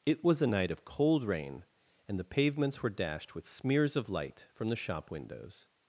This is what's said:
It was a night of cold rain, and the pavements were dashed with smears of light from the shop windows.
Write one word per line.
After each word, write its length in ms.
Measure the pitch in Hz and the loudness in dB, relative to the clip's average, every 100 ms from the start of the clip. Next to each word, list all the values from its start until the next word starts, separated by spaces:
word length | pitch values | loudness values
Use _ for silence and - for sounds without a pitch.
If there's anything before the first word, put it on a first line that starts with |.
It 200 | - - | 2 2
was 180 | 170 151 | 4 4
a 60 | 135 | 4
night 260 | 101 92 | 4 2
of 140 | 80 - | -2 -8
cold 400 | - 147 156 113 | 2 4 4 2
rain, 400 | 85 69 65 - _ _ _ - | -2 -4 -10 -14 _ _ _ -6
and 100 | 95 | -6
the 60 | |
pavements 580 | 92 - 143 143 139 139 | -2 0 2 2 -2 0
were 80 | 123 | -6
dashed 460 | 98 85 76 - 82 | -2 -4 -4 -8 -14
with 100 | - | -12
smears 520 | - 127 139 147 143 | -4 0 2 2 0
of 100 | 107 | -2
light 400 | 90 71 - - | -4 -4 -10 -20
from 160 | - 110 | -6 -2
the 60 | 113 | -2
shop 360 | - 80 - | -2 -6 -6
windows. 560 | 80 58 55 57 - - _ | -10 -10 -12 -14 -18 -20 _